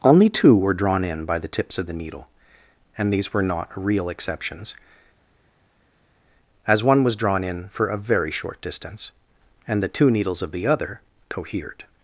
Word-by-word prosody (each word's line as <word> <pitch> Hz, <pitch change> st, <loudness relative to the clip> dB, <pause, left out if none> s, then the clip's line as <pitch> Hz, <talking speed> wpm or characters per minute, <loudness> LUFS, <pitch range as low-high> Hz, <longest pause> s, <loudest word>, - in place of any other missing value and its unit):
Only 175 Hz, +12 st, +9 dB
two 210 Hz, -, +8 dB
were 95 Hz, -1 st, +3 dB
drawn 95 Hz, 0 st, +1 dB
in 80 Hz, -3 st, -5 dB
by 85 Hz, +1 st, -1 dB
the 85 Hz, -, -7 dB
tips -, -, -3 dB
of 95 Hz, -, -3 dB
the 85 Hz, -, -10 dB
needle, 80 Hz, -1 st, -11 dB, 0.7 s
and 105 Hz, -1 st, 0 dB
these 100 Hz, 0 st, -1 dB
were 100 Hz, -, +2 dB
not 90 Hz, -2 st, -2 dB
real 100 Hz, -1 st, -1 dB
exceptions, 85 Hz, -, -5 dB, 1.9 s
as 110 Hz, 0 st, +5 dB
one 135 Hz, +1 st, +6 dB
was 120 Hz, -3 st, +3 dB
drawn 100 Hz, -3 st, 0 dB
in 90 Hz, +1 st, -7 dB
for -, -, 0 dB
a 105 Hz, -, -3 dB
very 105 Hz, +3 st, 0 dB
short -, -, -6 dB
distance, -, -, -6 dB, 0.6 s
and 105 Hz, -2 st, -1 dB
the 95 Hz, -, 0 dB
two 145 Hz, -3 st, +4 dB
needles 100 Hz, -6 st, -1 dB
of -, -, -5 dB
the -, -, -5 dB
other -, -, 0 dB, 0.3 s
cohered. -, -, -8 dB
100 Hz, 175 wpm, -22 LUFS, 90-110 Hz, 1.9 s, Only